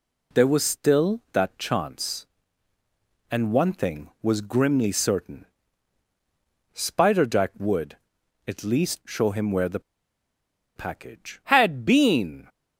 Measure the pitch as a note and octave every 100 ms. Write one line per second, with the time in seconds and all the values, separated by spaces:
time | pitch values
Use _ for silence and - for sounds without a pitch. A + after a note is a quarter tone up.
0 | _ _ _ - C3 D3 - - D3 C#3+
1 | F3 A3+ _ - F#2+ _ - A2+ D2 B1+
2 | - - - _ _ _ _ _ _ _
3 | _ _ _ A#2 A2 A#2+ F3 F#3 F#2 D2+
4 | D2+ _ A2 G#2+ G2+ A#2+ C#3 C#3 G#2+ F#2
5 | - F#2+ - C#2+ - _ _ _ _ _
6 | _ _ _ _ _ _ _ - - -
7 | F#3 G3 C3 G#2+ F#2+ - G2+ F#2 D2 -
8 | _ _ _ _ - G2 G#2 B2+ F3+ -
9 | - - A2 G#2+ G#2 F#2 F2+ F#2+ _ _
10 | _ _ _ _ _ _ _ - - -
11 | C3 A#2 - - - C4+ G#3+ C3+ A#2 C4+
12 | C4+ C#3+ F2 C#2 C3 _ _